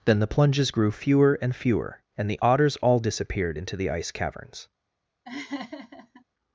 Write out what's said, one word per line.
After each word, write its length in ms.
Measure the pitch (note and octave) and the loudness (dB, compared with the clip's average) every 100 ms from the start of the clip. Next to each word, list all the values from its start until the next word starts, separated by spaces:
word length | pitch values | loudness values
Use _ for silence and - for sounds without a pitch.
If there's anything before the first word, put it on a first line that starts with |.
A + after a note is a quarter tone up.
Then 140 | - G#2+ | 2 2
the 80 | G#2+ | 2
plunges 440 | - D3 C#3 C3+ | 2 2 2 0
grew 220 | A#2 G#2+ | 2 0
fewer 460 | - - C#3 C#3+ C#3+ | 0 2 4 4 2
and 140 | B2 | -4
fewer, 460 | B2+ B2+ F#2+ G#1+ - _ - | -2 0 0 -2 -12 _ -6
and 120 | G#2 | -4
the 100 | G#2 | 0
otters 360 | A#2 C3+ D3 - | 2 4 2 2
all 220 | A#2+ B2 | 2 2
disappeared 600 | A2+ - - G#2 F2 D2+ | 0 -4 -6 -2 -4 -4
into 200 | F2+ F#2+ | -8 -4
the 120 | F#2 | -4
ice 220 | E2+ - | -4 -6
caverns. 560 | - E2 - - - - _ _ _ _ _ B3 C4+ C#4 C4 A3+ C#4+ A3 - - B3 _ _ _ | -6 -6 -6 -18 -20 -20 _ _ _ _ _ -16 -14 -10 -12 -10 -16 -18 -20 -20 _ _ _ _